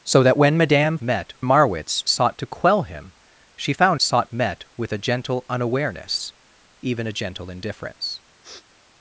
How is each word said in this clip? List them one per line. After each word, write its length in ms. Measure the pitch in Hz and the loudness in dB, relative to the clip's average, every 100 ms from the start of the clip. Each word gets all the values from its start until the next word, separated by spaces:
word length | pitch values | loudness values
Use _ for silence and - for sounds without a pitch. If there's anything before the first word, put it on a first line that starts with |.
So 200 | - 139 | 4 6
that 140 | 127 127 | 6 6
when 200 | 143 160 | 4 4
Madame 400 | 156 143 151 160 | 4 4 2 -2
met 320 | 120 107 - - | -2 -4 -6 -8
Marwitz 600 | 127 139 135 85 - - - | 2 4 4 0 -4 -4 -2
sought 300 | - 120 - | 0 0 0
to 80 | - | -12
quell 340 | - 170 208 | 0 2 2
him 320 | 107 78 76 _ _ _ _ - | -2 -10 -16 _ _ _ _ -8
she 180 | - | -6
found 280 | 143 190 151 | 2 2 4
sought 300 | - 120 - | 2 0 0
met 320 | 117 113 - - - | -4 -4 -4 -14 -10
with 160 | 113 | -6
a 40 | 104 | -4
gentle 460 | 107 123 123 127 - | -2 -4 -2 -6 -4
unawareness, 840 | 123 120 131 147 90 - - - _ _ _ _ _ | -4 -2 -2 -2 -8 -8 -8 -8 _ _ _ _ _
even 240 | 127 117 113 | -4 -4 -4
a 60 | |
gentle 380 | 104 98 90 87 | -6 -8 -8 -12
indifference. 720 | 90 101 - - - - - _ _ - - _ _ _ _ | -8 -8 -8 -12 -8 -8 -8 _ _ -20 -20 _ _ _ _